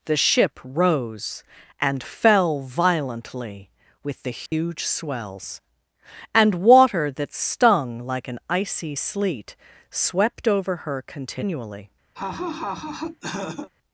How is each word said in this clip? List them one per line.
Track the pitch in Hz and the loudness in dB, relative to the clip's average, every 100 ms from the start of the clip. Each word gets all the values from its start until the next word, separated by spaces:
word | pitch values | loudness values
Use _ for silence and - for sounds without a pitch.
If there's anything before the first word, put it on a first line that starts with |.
The | - 151 | 0 0
ship | - - 190 - | 2 4 2 0
rose | 131 139 180 151 117 110 - - _ - - _ | -8 2 2 2 -2 -8 -12 -14 _ -20 -20 _
and | 143 135 | -2 -2
fell | - - 220 208 175 143 | -6 2 6 6 4 0
violently | 135 127 180 170 135 117 - 127 117 101 98 _ _ _ | -4 2 2 2 -2 -6 -8 -8 -8 -10 -16 _ _ _
with | 147 131 | -8 -6
the | 127 | -8
huge | - - 156 170 165 | -8 -6 -4 -4 -4
swells, | - - 160 123 107 95 - - _ _ _ _ - - - | -4 -4 -4 -6 -6 -10 -12 -14 _ _ _ _ -20 -20 0
and | - 214 | 4 4
water | 180 202 254 262 175 147 | 4 8 10 8 4 -2
that | 135 143 | -4 -6
stung | - - - 240 185 123 117 | -4 -6 4 4 6 0 -8
like | 123 127 - | -6 -6 -6
an | 123 - | -10 -4
icy | 180 196 - 160 | -4 -2 -6 -8
sleet | 143 - 202 202 123 - - - - _ | -8 -6 -2 -2 -4 -10 -20 -20 -20 _
swept | - - 175 220 - 233 | -6 -2 0 0 0 0
over | 202 185 175 | 0 0 -4
her | - 139 | -4 -6
continually. | - 143 131 - 202 156 110 104 98 _ _ - 196 233 349 - 311 - 302 294 320 - - 196 175 170 381 _ _ | -6 -10 -8 -6 -4 -4 -8 -12 -14 _ _ -10 -8 -6 -6 -6 -6 -8 -10 -8 -10 -8 -8 -6 -6 -8 -12 _ _